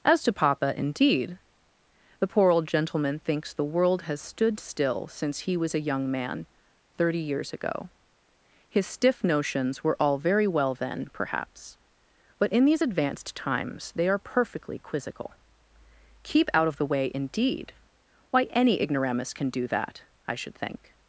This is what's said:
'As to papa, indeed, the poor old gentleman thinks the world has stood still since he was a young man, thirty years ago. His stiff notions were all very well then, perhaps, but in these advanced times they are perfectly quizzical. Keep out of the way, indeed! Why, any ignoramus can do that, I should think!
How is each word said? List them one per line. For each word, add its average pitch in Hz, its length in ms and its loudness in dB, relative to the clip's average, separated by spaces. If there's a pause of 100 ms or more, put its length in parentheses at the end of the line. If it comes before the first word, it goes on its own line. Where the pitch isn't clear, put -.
'As 320 200 4
to 220 100 2
papa, 139 420 2
indeed, 147 640 0 (800)
the 196 80 0
poor 190 220 4
old 165 180 4
gentleman 151 520 0
thinks 151 340 -4
the 147 180 -2
world 180 320 2
has 151 160 -6
stood 220 400 -2
still - 460 -2
since - 360 -6
he 185 140 -2
was 165 200 -2
a 151 120 -2
young 135 220 -2
man, 131 380 -4 (500)
thirty 170 220 0
years 143 340 -4
ago. - 360 -6 (800)
His 196 200 0
stiff - 360 2
notions 143 600 0
were 156 160 2
all 143 180 4
very 190 300 2
well 143 260 2
then, 135 400 -6
perhaps, - 640 -8 (640)
but 208 120 2
in 247 140 6
these 311 180 4
advanced 165 540 -2
times - 580 -4
they 170 140 0
are 196 100 2
perfectly - 600 -2
quizzical. - 560 -8 (880)
Keep - 320 2
out 160 140 4
of 151 100 -4
the 147 80 0
way, 139 280 0
indeed! 170 600 -4 (560)
Why, 254 220 4
any 247 280 4
ignoramus 131 540 0
can 135 160 -4
do 123 180 -2
that, - 360 -4 (220)
I 120 80 -4
should - 200 -10
think! - 400 -10 (140)